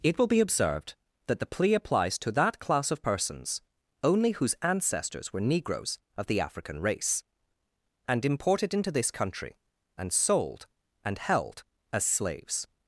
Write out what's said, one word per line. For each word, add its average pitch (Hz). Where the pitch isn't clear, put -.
It 165
will 247
be 220
observed 82
that 123
the -
plea 196
applies 98
to -
that 156
class 143
of 151
persons 76
only 214
whose 131
ancestors -
were 95
negroes 113
of 101
the 104
African 76
race, -
and 120
imported 185
into 196
this 131
country -
and 92
sold 90
and 101
held 98
as 107
slaves. -